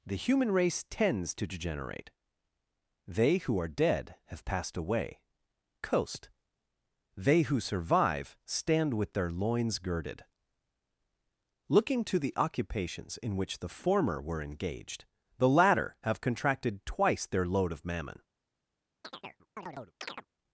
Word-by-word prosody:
The 100 - -4
human 255 - +2
race 180 -3 +2
tends 105 - 0
to - - -4
degenerate: 80 -8 -7 1.0
They 120 +11 +3
who 135 - -1
are 85 - -3
dead 75 - 0
have - - -14
passed - - -4
away; - - -3 0.6
coast - - -2 0.9
They 145 - +5
who 140 -4 0
survive 95 -5 +1
stand 160 -4 +1
with 105 -2 -2
their 90 -4 -1
loins 110 +4 0
girded: 90 -4 -6 1.4
Looking 235 +2 +4
to 185 - +1
the 135 -6 -3
occupations 95 - -3
in 110 -5 -5
which 95 -1 -3
the 90 - -8
former 175 - +1
were 80 +1 -5
engaged, 75 0 -8 0.3
The 130 - +6
latter 175 +7 +6
have 110 0 -1
contracted 125 -4 -1
twice - - +1
their 90 -2 0
load 90 -1 +1
of 75 - -11
mammon. 85 -6 -6
105 Hz, 120 wpm, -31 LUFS, -, 1.4 s, The